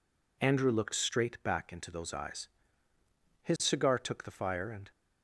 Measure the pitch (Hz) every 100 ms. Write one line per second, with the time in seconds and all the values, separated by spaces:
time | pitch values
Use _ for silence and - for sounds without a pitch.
0 | _ _ _ _ 131 135 131 110 104 -
1 | - - - - 110 87 - 85 - 85
2 | 85 71 73 - - _ _ _ _ _
3 | _ _ _ _ - 165 - 147 139 123
4 | - 123 - - 98 90 101 107 101 _
5 | _ _